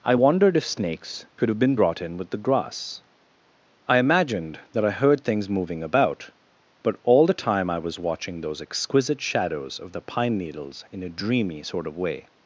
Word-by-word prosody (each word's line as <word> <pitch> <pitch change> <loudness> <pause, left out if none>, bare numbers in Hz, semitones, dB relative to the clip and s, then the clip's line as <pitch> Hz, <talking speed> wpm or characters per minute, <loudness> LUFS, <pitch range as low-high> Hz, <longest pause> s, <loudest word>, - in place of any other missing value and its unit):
I 125 - +4
wondered 160 +10 +6
if 160 - +3
snakes 80 -2 -5
could 120 - 0
have 110 -1 -1
been 130 +1 +4
brought 85 -10 +2
in 85 +2 -8
with 95 - -8
the - - -5
grass. 130 +6 -2 0.9
I 125 - +6
imagined 125 - +2
that 110 -2 +1
I 105 - +3
heard 140 +6 +3
things 105 -5 -1
moving 90 -4 -3
about, 80 - +1 0.5
but - - -1
all 125 +6 +8
the 190 - +4
time 95 - -1
I 85 - -2
was 85 +2 -7
watching 85 0 -5
those 75 -2 -6
exquisite 135 +2 0
shadows 65 -1 -2
of - - -15
the - - -9
pine 120 -2 -1
needles 75 -6 -9
in 95 - -11
a 90 - -8
dreamy 95 -3 -2
sort - - -6
of 75 - -9
way. 90 - -5
100 Hz, 195 wpm, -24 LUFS, 85-130 Hz, 0.9 s, all